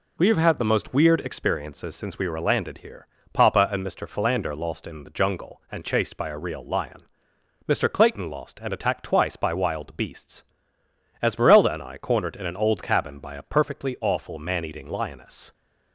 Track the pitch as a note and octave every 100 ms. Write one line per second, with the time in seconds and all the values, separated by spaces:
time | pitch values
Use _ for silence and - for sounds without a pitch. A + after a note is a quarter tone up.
0 | _ - G3+ F3+ E3 D#3 A2 A2 - C3+
1 | E3 D#3+ C3 - G#2+ D#2+ D2 D2 E2+ -
2 | G2+ - F2+ D#2+ F2 A#2 E2 D2+ - -
3 | - _ _ - A#2 G#2+ G2 G2 F#2+ -
4 | - - A2 B2+ D#2 D2 E2 D#2+ F2+ D#2
5 | C#2 - G2 F#2 - - _ F#2+ - B2
6 | F#2 - E2 D2+ F2 D2 B1+ F#2 D#2+ -
7 | _ _ _ _ _ _ - C#3 B2 -
8 | A#3 G#2 E2+ C#2+ B1+ - G#2+ F#2+ B2+ B2+
9 | - F#3+ E2+ - F#2 F2 F2+ D#2 D2+ D#2
10 | G2+ C#2 - - _ _ _ _ _ _
11 | _ _ A#2 G#2+ B2+ G#3 A#2+ D#2 C2 C2+
12 | - A#2 F2 G2 F2+ F2+ G#2+ G#2+ - G#2
13 | D2 C#2+ D2 C#2+ - D3+ D3 C#3 C3+ B2+
14 | G#2+ F2+ - D#2+ D#2+ F2+ E2 D2+ C#2 G2
15 | G#2 C2 - - - _ _ _ _